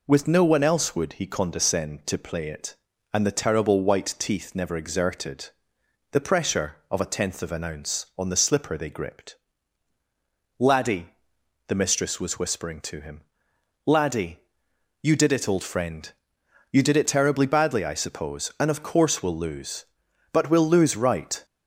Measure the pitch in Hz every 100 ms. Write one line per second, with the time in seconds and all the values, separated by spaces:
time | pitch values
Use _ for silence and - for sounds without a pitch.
0 | - 143 156 175 170 156 147 165 - -
1 | 80 - 98 - 90 82 - 87 76 73
2 | - 90 - 87 76 76 - - _ _
3 | _ 107 101 - 117 110 104 98 95 98
4 | 92 - - 95 - 95 87 82 78 92
5 | 90 - - 67 - _ _ _ _ _
6 | _ 143 - 185 147 90 73 - _ 92
7 | 95 - 98 - 87 82 85 76 73 -
8 | - - 92 90 - 143 - 78 78 -
9 | 73 - - - _ _ _ _ _ _
10 | _ _ _ _ _ _ 127 135 123 95
11 | 85 _ _ _ _ _ - 98 95 -
12 | 90 - 87 - 87 - 85 80 - 78
13 | 76 73 _ _ _ _ _ _ - 156
14 | 147 120 85 80 _ _ _ _ _ _
15 | 147 156 151 131 - 95 - 92 85 80
16 | - _ _ _ _ _ _ 135 139 147
17 | - 143 143 135 135 151 156 127 80 76
18 | - - 76 71 - - 147 147 - 165
19 | 156 - 92 80 82 71 67 - - _
20 | _ _ _ 160 147 165 160 175 156 104
21 | 127 92 - - - _